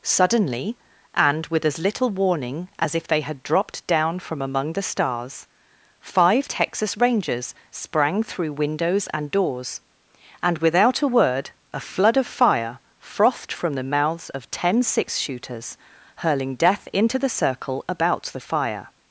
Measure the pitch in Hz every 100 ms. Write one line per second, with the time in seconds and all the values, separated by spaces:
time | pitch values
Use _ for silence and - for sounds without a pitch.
0 | - - 180 233 160 120 170 247 _ _
1 | _ - 151 151 160 160 151 143 180 -
2 | 247 190 196 165 123 147 180 - 156 165
3 | - 151 135 143 - 170 - - - 160
4 | 160 175 - 147 135 135 147 180 196 -
5 | 147 120 127 - - _ _ _ _ _
6 | - - 175 240 - - - - 208 -
7 | 247 240 - 123 120 - _ - - 156
8 | 147 196 220 - 160 143 151 151 170 196
9 | - - 147 196 175 127 127 - _ _
10 | _ _ - - 175 156 160 165 226 254
11 | 285 240 147 127 - _ _ 143 - -
12 | 202 240 247 - 233 131 113 123 _ _
13 | - - 214 - - - 170 135 131 143
14 | 147 170 - 139 - - 175 220 240 -
15 | - - - 127 - 117 - - - -
16 | - - 170 143 135 127 170 202 - 190
17 | 226 254 269 - 151 127 - 131 - -
18 | 170 151 - 131 - 156 127 104 - _
19 | _